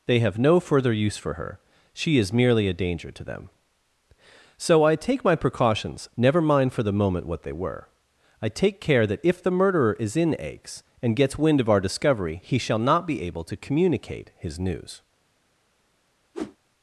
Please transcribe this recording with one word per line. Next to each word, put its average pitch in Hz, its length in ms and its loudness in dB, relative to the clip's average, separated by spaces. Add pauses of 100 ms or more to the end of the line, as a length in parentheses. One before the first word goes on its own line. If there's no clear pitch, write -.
They 123 120 4
have 110 200 0
no 156 200 6
further 131 340 2
use 107 240 0
for - 180 -8
her. 71 240 -12 (340)
She 156 240 0
is 98 160 2
merely 120 340 4
a 92 60 -2
danger 87 380 -4
to - 120 -16
them. - 260 -12 (1080)
So 160 260 4
I 156 120 4
take 247 280 -4
my 180 120 4
precautions 113 800 -2
never 139 260 4
mind 143 320 2
for 127 100 -4
the 104 100 -2
moment 98 340 0
what 80 160 -8
they 69 100 -8
were. 78 360 -8 (520)
I 113 80 -4
take 202 320 -2
care 123 260 4
that 101 160 -2
if 175 200 0
the 185 80 0
murderer 180 480 2
is 110 180 -2
in 165 220 2
Aix - 440 -12 (180)
and 117 140 0
gets 131 220 0
wind 151 240 4
of 110 80 0
our 101 120 6
discovery 95 600 -2
he - 140 -2
shall 113 220 -2
not 151 280 0
be 147 140 -4
able 85 220 -6
to 98 140 -10
communicate 139 760 -2
his 80 240 -10
news." - 440 -6 (1800)